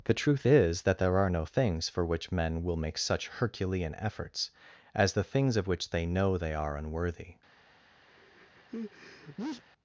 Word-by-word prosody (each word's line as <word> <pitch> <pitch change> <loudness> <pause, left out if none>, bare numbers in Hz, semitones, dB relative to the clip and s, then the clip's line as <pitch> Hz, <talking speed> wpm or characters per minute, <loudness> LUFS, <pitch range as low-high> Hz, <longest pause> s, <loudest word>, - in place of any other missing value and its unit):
The 115 - +4
truth 140 +3 +1
is 95 - +6
that 95 - +3
there 95 0 +3
are 95 0 +4
no 85 -3 -1
things 85 -3 0
for 90 - -1
which 85 +1 -3
men 80 -1 -1
will 85 -2 -2
make 80 -1 -4
such - - 0
herculean 90 -5 -3
efforts - - -4 0.4
as 100 -2 +4
the 105 - +1
things 135 -3 +1
of 100 -2 0
which 90 -2 -2
they 85 -1 -1
know 95 +2 +1
they 80 -3 -4
are 75 -1 -3
unworthy. 80 +3 -6
90 Hz, 160 wpm, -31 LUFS, 80-95 Hz, 0.4 s, is